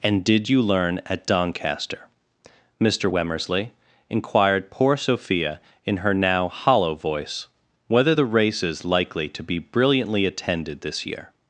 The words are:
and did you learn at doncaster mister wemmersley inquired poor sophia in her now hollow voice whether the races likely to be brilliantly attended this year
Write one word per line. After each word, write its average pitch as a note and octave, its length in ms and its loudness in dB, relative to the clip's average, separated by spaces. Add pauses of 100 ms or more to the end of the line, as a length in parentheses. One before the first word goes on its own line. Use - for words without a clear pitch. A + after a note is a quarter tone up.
and G2+ 220 0
did A2 240 2
you C3 140 4
learn F2+ 460 0
at F#2+ 180 -6
doncaster F2 800 -2 (720)
mister G#2 320 0
wemmersley F2+ 640 -2 (400)
inquired G2 580 2
poor C3+ 260 2
sophia F2+ 640 -2 (260)
in G#2 120 -2
her G2 160 0
now F#2 360 2
hollow F#2+ 440 2
voice D2+ 540 -6 (400)
whether B2+ 260 4
the D3+ 140 2
races G#2+ 580 0
likely F2+ 460 0
to - 120 -12
be F2 160 -4
brilliantly A2+ 680 0
attended D#2+ 560 -4
this - 240 -8
year - 260 -12 (180)